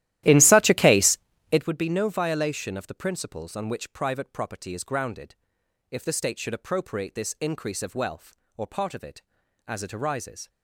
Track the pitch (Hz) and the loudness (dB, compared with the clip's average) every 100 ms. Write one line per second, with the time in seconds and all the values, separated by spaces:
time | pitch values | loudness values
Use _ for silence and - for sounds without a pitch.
0 | _ _ 175 143 - 214 - 185 160 101 | _ _ 6 8 10 8 8 6 8 8
1 | - - _ _ _ 156 - 151 165 175 | 4 0 _ _ _ 0 0 -4 -2 -2
2 | 214 190 170 156 151 143 - 98 - - | -2 -2 -2 -2 -4 -4 -8 -10 -12 -8
3 | 185 180 - 80 85 107 110 120 - - | -6 -6 -10 -10 -10 -8 -6 -6 -8 -6
4 | 139 131 - - 110 - 92 90 - 135 | -6 -4 -8 -8 -8 -8 -10 -10 -6 -4
5 | 131 85 73 _ _ _ _ _ _ 127 | -4 -8 -16 _ _ _ _ _ _ -8
6 | - - 131 113 - 113 - 185 - 104 | -6 -4 -4 -6 -8 -8 -4 -6 -4 -6
7 | 95 - 107 - 151 160 110 95 101 123 | -6 -6 -8 -6 -6 -6 -8 -8 -8 -4
8 | 113 80 - _ _ - 107 - 196 - | -6 -6 -20 _ _ -12 -8 -4 -6 -8
9 | 71 - _ _ _ _ - 107 98 107 | -14 -18 _ _ _ _ -10 -8 -8 -6
10 | 147 135 - - - _ | -4 -6 -10 -16 -20 _